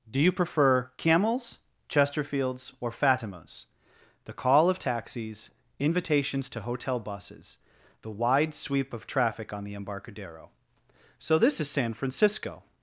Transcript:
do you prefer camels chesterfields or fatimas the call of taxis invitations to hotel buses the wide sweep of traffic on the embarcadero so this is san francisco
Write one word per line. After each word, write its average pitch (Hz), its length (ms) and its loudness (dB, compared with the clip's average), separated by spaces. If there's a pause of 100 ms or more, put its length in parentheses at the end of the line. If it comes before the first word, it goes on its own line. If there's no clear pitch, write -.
do 120 100 -2
you 165 120 6
prefer 135 640 2
camels 208 640 0 (280)
chesterfields 139 920 0
or 120 120 -4
fatimas 110 760 -2 (580)
the - 80 -10
call 147 360 4
of 185 100 0
taxis 113 720 -6 (300)
invitations 147 720 0
to - 120 -6
hotel 123 380 -4
buses 101 580 -10 (460)
the 110 80 -10
wide 131 420 2
sweep 139 400 -2
of 113 140 -10
traffic 113 460 0
on 101 120 -6
the 101 100 -8
embarcadero 98 760 -10 (680)
so - 180 2
this 226 220 4
is 147 100 2
san 117 260 0
francisco 131 680 0 (200)